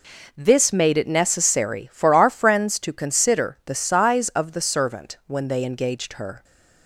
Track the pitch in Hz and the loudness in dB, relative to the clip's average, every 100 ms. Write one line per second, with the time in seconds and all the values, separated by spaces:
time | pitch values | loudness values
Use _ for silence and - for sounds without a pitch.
0 | - - - - 147 277 - 190 160 151 | -20 -20 -20 -2 4 4 4 2 2 2
1 | - 160 180 - - 135 107 104 117 - | 0 0 0 0 0 0 -2 -6 -12 0
2 | 160 151 233 - 226 208 208 - - - | 4 6 4 4 2 2 -2 -4 -8 -8
3 | 147 - - 208 117 - - 131 - 180 | -4 -2 0 0 -2 -8 -10 -8 -2 2
4 | 220 247 240 - 160 165 - 151 131 107 | 2 0 -2 -4 -4 -6 -4 -2 -4 -6
5 | 73 - - 139 135 127 127 123 127 123 | -18 -20 -10 -8 -4 -4 -4 -4 -6 -6
6 | - - 98 - _ _ _ _ | -12 -12 -12 -12 _ _ _ _